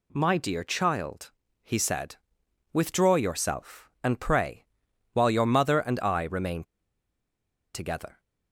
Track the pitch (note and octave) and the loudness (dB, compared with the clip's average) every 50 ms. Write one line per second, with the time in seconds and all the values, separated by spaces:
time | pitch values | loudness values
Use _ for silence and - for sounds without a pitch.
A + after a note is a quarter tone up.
0 | _ _ - C#3+ D3+ E3+ F#3+ E3+ - G2+ F2 E2+ F2 - - - F#3+ F3 D#3 G#2+ | _ _ -4 0 0 2 2 0 0 -2 -4 -4 -4 -4 -4 -2 0 0 0 -2
1 | D#2+ C#2+ - - - - _ _ _ _ _ _ _ - B2 G#2+ - - F#2+ C2+ | -4 -6 -8 -12 -18 -20 _ _ _ _ _ _ _ -4 -2 -2 0 -2 -2 -4
2 | - - - _ _ _ _ _ _ _ _ _ _ _ - D3+ E3 - - - | -6 -10 -14 _ _ _ _ _ _ _ _ _ _ _ -2 -2 -2 0 2 4
3 | F#3 F#3 F#3 E3 A2 F#2 D#2+ - - - C#2+ B1 - - - - - _ _ _ | 4 6 4 4 2 0 -2 -2 -2 -4 -4 -4 -8 -14 -20 -20 -20 _ _ _
4 | - B2+ B2 - - - D#3 C3+ F2 C#2 A#1 - _ _ _ _ _ _ _ _ | -2 -2 -2 0 0 2 2 2 2 -2 -8 -16 _ _ _ _ _ _ _ _
5 | _ _ _ A#2+ A#2+ A#2+ A2 A2+ A2+ A#2 A#2+ C3+ C#3+ C#3+ D3 D3+ - B2 B2 A#2+ | _ _ _ 2 4 4 4 4 2 4 4 4 4 4 2 0 0 -2 -4 -2
6 | - G#2 F#2 E2+ E2 D#2+ F#2 F#2 F#2 F2+ F2 E2 E2 _ _ _ _ _ _ _ | 0 0 0 0 -2 -4 -4 -4 -4 -4 -4 -6 -8 _ _ _ _ _ _ _
7 | _ _ _ _ _ _ _ _ _ _ _ _ _ _ - - E2 E2+ E2 D2+ | _ _ _ _ _ _ _ _ _ _ _ _ _ _ -14 -10 -6 -6 -6 -6
8 | - - - _ _ _ _ _ _ _ | -8 -16 -20 _ _ _ _ _ _ _